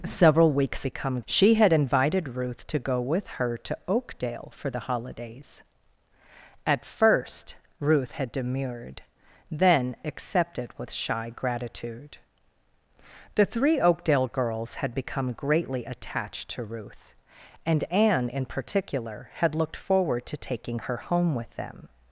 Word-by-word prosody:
Several 165 -1 +7
weeks 140 -1 0
become 130 -1 -3
she 220 +3 +7
had 210 -6 +7
invited 145 0 +2
Ruth 125 -1 -5
to 150 - 0
go 125 -2 -1
with 165 +10 -1
her 120 -1 0
to - - -5
Oakdale 185 - -3
for 140 - -5
the 125 -3 -6
holidays. 120 +1 -5 1.0
At - - +2
first - - +2 0.2
Ruth 145 -4 +2
had 135 -5 -5
demurred, 125 - -5 0.5
then 150 -7 +4
accepted 155 -3 -2
with - - -8
shy 115 +1 -2
gratitude. 120 +1 -6 1.1
The 205 - +6
three 280 +7 +2
Oakdale 160 -7 +4
girls 115 -2 -3
had 135 -4 -3
become 130 -1 -3
greatly 140 -3 0
attached 125 -1 -6
to 120 - -5
Ruth, 110 - -12 0.5
and 160 -2 +2
Anne, 190 - +4
in 135 +1 -3
particular, 135 - -3
had 165 -3 +1
looked 160 0 -1
forward 185 -11 +1
to 150 - -5
taking 120 -2 -5
her 120 +2 -4
home 175 0 +1
with 120 -1 -6
them. - - -10
135 Hz, 135 wpm, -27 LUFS, 120-165 Hz, 1.1 s, Several